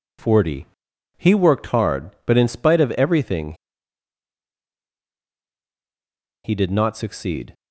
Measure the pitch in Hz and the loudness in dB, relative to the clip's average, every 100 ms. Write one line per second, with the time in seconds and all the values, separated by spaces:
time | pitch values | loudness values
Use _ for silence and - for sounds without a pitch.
0 | _ _ 120 110 82 69 - _ _ _ | _ _ 2 2 2 -6 -12 _ _ _
1 | _ _ 175 202 175 135 - 120 92 69 | _ _ 2 4 4 2 -2 0 0 -2
2 | 85 _ - 120 120 - 156 165 131 - | -8 _ 0 2 2 0 0 2 0 0
3 | 147 165 131 87 78 80 _ _ _ _ | 0 0 -2 -6 -6 -12 _ _ _ _
4 | _ _ _ _ _ _ _ _ _ _ | _ _ _ _ _ _ _ _ _ _
5 | _ _ _ _ _ _ _ _ _ _ | _ _ _ _ _ _ _ _ _ _
6 | _ _ _ _ - 98 92 101 110 - | _ _ _ _ -6 -2 0 0 -2 -4
7 | 107 - 95 73 58 _ _ | -10 -8 -6 -6 -10 _ _